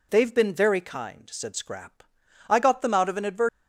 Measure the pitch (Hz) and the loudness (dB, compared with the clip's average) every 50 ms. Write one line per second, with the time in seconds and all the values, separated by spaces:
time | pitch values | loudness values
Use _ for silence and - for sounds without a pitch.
0 | _ _ 226 220 254 233 226 247 220 202 175 165 202 214 202 180 180 - - 135 | _ _ 2 2 2 2 2 0 0 0 2 2 2 2 2 0 -4 -8 -12 -10
1 | 117 101 - - - - - - - 110 - - - - 101 92 90 - _ _ | -12 -12 -14 -18 -20 -16 -14 -12 -12 -10 -10 -12 -10 -10 -12 -12 -14 -20 _ _
2 | _ _ _ _ _ _ _ _ - - 208 233 247 269 247 254 - 247 214 190 | _ _ _ _ _ _ _ _ -2 0 2 4 4 2 2 2 -2 0 0 2
3 | 185 190 180 202 202 208 185 202 233 233 _ _ _ | 0 0 -2 -4 -6 -6 -2 -2 -2 -2 _ _ _